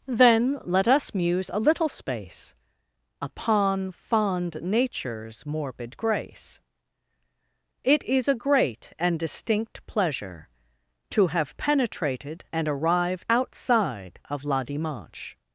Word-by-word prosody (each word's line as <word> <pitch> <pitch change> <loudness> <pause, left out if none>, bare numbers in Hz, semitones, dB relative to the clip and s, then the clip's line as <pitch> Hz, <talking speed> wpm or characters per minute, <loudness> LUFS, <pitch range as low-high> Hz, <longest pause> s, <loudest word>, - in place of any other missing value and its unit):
Then 245 +1 +6
let 190 +4 +2
us 270 +2 +4
muse 180 -1 0
a 210 - 0
little 315 +6 +3
space - - -7 0.7
Upon 195 -3 0
fond 180 -5 -1
Nature's 130 - -2
morbid 135 -5 -6
grace." 225 -1 -2 1.2
It 285 +2 +5
is 260 0 +1
a 275 - +4
great 240 - +1
and 170 -1 +1
distinct 215 +7 -2
pleasure 105 - -2 0.6
to 200 -4 +4
have 155 -5 -2
penetrated 165 - -1
and 160 -1 -1
arrived 175 +6 0
outside 215 - +1
of 145 -1 -5
La 135 -2 0
Dimanche. 145 - -7
180 Hz, 110 wpm, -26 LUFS, 145-230 Hz, 1.2 s, Then